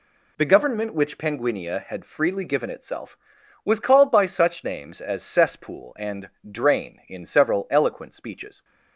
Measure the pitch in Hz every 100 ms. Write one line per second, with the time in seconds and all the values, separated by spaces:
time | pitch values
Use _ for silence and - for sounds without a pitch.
0 | _ _ _ - 147 196 285 220 220 160
1 | 147 - 156 143 120 104 85 95 - 104
2 | - - 160 196 156 135 113 82 - 67
3 | - - _ _ _ _ - 214 - 269
4 | 262 214 185 - 175 - 117 85 71 87
5 | 98 98 - - 165 - - 80 62 -
6 | 104 101 95 _ 104 101 139 127 67 _
7 | _ 92 85 147 120 101 98 147 135 -
8 | 73 - - 92 - - _ _ _